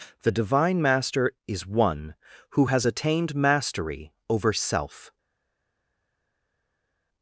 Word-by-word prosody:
The - - +3
divine 140 - +1
master 130 -2 +2
is 95 -4 -6
one 90 -8 0 0.4
who 140 -2 +3
has 130 -1 +1
attained 155 +6 0
mastery 140 - 0 0.2
over 110 -1 +1
self. - - -3
125 Hz, 90 wpm, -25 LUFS, 105-145 Hz, 0.4 s, The